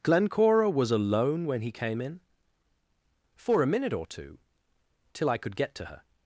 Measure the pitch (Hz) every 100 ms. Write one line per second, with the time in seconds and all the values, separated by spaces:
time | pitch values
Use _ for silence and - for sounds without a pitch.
0 | - 165 208 - 220 220 214 143 117 113
1 | 101 104 127 165 165 123 113 - 113 113
2 | 131 175 _ _ _ _ _ _ _ _
3 | _ _ _ _ - 214 131 214 269 104
4 | 80 - 71 - _ _ _ _ _ _
5 | _ - 151 117 117 98 139 - 87 71
6 | _ _